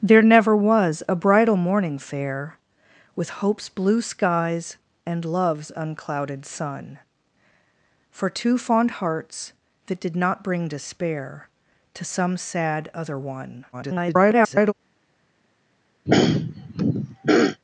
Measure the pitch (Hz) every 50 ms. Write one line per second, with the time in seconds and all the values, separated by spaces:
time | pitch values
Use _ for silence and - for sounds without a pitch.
0 | 220 185 220 226 220 226 226 226 202 220 214 208 202 214 226 220 190 170 151 -
1 | - - 190 170 - 196 196 214 233 233 214 185 175 175 196 208 190 160 143 135
2 | - - 147 139 139 139 135 135 143 156 - _ _ _ _ _ _ _ _ _
3 | _ _ _ - 170 - - - 202 202 208 - - - _ 202 185 196 220 233
4 | 220 - - - 208 180 170 170 165 165 170 170 170 - - _ _ _ _ _
5 | _ 175 170 170 165 160 165 185 185 170 156 151 151 - - 165 160 156 156 -
6 | - - 151 143 143 139 139 139 143 - - - 165 143 139 135 - 123 139 -
7 | _ _ _ _ _ _ _ _ _ _ _ _ _ _ _ _ _ _ _ _
8 | _ _ _ - 196 180 - - - 240 247 247 - - 233 226 233 240 - -
9 | 196 170 160 160 - _ - - - - _ _ _ _ _ _ _ - 185 -
10 | - 185 160 180 180 180 196 - 202 196 180 170 170 160 147 139 - - - _
11 | 175 165 156 147 135 135 143 147 - _ _ _ _ _ _ _ _ _ _ -
12 | 175 - - - 180 180 185 175 - - - 175 160 160 156 156 156 - - 165
13 | 165 160 147 135 139 139 131 131 135 131 120 123 - _ - 123 127 135 185 175
14 | 175 175 156 180 190 208 220 240 220 - - 202 214 202 208 _ _ _ _ _
15 | _ _ _ _ _ _ _ _ _ _ _ _ _ _ _ _ _ _ _ _
16 | _ - - - - - - - - - - - - - - - - - - -
17 | - - - _ 719 - - 480 453 381 - _